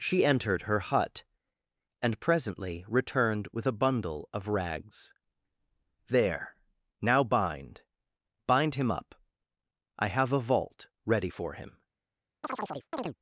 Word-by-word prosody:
She 185 - +3
entered 120 -10 +3
her 105 -1 +2
hut, 95 - 0 0.8
and 115 -2 +1
presently 100 - 0
returned 115 -4 +2
with 115 +3 -3
a 130 - +1
bundle 110 - 0
of 105 0 -6
rags 95 0 -3 0.9
There, - - +2 0.4
now 125 +6 +5
bind 80 - -1 0.7
bind 140 +4 +5
him 135 -2 0
up. - - -4 0.9
I - - +2
have 130 0 +1
a 140 - +4
vault 120 - -1 0.2
ready - - +2
for - - -7
him. - - -16
115 Hz, 115 wpm, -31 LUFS, 95-130 Hz, 0.9 s, now